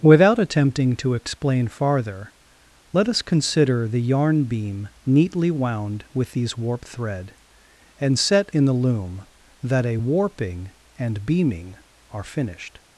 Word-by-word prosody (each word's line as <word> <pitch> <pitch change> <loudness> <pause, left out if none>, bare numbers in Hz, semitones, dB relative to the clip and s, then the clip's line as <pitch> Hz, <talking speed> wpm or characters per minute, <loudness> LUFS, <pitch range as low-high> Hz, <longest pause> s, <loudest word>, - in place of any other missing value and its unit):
Without 185 +9 +9
attempting 140 - +2
to 130 +2 -2
explain 125 +1 -1
farther, 110 -5 -3 0.6
let 195 +5 +3
us 240 -3 +2
consider 140 -7 +2
the 120 +2 -2
yarn 145 +4 +2
beam 105 -4 -6 0.2
neatly 170 +5 +3
wound 110 -8 -4
with 130 -3 -3
these 120 -2 -3
warp 120 +1 -5
thread 100 -6 -9 0.7
and 135 -2 +1
set 200 - +3
in 145 -3 +4
the 130 - +2
loom 105 -7 -2 0.4
that 130 -1 0
a 115 -1 -2
"warping" 115 - -2 0.3
and 110 -5 -5
"beaming" 115 - -1 0.4
are - - -9
finished. - - -8
125 Hz, 135 wpm, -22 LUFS, 110-150 Hz, 0.7 s, Without